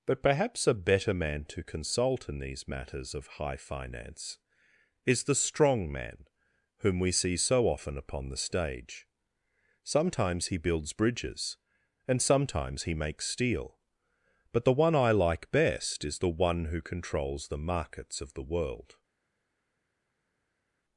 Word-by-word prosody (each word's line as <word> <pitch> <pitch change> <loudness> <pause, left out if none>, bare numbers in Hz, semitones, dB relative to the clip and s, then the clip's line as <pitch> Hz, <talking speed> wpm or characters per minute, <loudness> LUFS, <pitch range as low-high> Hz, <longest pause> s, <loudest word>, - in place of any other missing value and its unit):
But 135 - 0
perhaps 145 - +3
a - - +8
better 95 -2 +3
man 75 -4 -3
to - - -10
consult 120 - -1
in 70 - -7
these 65 0 -9
matters 65 -1 -8
of - - -9
High - - -6
Finance - - -10 0.7
is 125 -1 +4
the 140 - +3
Strong 125 - +4
Man 65 -4 -9 0.5
whom 95 -3 +1
we 90 0 +2
see 90 0 +3
so 125 +9 +5
often 75 -1 -3
upon 70 0 -8
the 65 - -9
stage. 60 -2 -4 0.8
Sometimes 140 - +1
he 95 - -2
builds 80 -3 -1
bridges, 115 +5 -1 0.5
and 125 -1 +2
sometimes 85 - +2
he 85 - -2
makes 75 -1 -3
steel, 125 -3 -1 0.7
but 115 - 0
the 130 - +8
one 160 +4 +5
I 125 -5 +6
like 85 -6 +2
best - - +2
is 75 +1 -4
the 90 - +2
one 85 0 +1
who 80 +1 -4
controls 75 -5 -5
the 75 - -6
markets 85 +1 -5
of - - -11
the - - -9
world. 85 +6 -5
85 Hz, 145 wpm, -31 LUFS, 75-120 Hz, 0.8 s, a